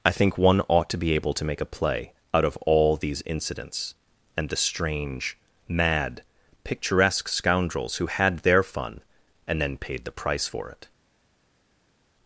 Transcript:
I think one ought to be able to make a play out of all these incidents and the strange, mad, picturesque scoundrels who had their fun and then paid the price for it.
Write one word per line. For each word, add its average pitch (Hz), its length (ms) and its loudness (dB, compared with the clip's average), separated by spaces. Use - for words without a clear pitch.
I 92 80 4
think 98 240 2
one 92 320 6
ought 85 220 2
to - 80 -4
be 82 160 0
able 76 220 -2
to 80 100 -4
make 73 160 -4
a 73 40 -2
play 67 480 -4
out 80 120 4
of 76 200 -4
all 78 320 4
these 76 280 -6
incidents - 680 -8
and 78 140 -4
the 76 60 -4
strange, 73 840 -4
mad, 80 560 0
picturesque - 640 2
scoundrels 90 720 0
who 87 100 -2
had 92 340 2
their 92 220 6
fun 58 380 -8
and 80 120 -2
then 69 160 -2
paid 64 280 -8
the 67 80 -8
price - 340 -4
for - 260 -8
it. - 180 -20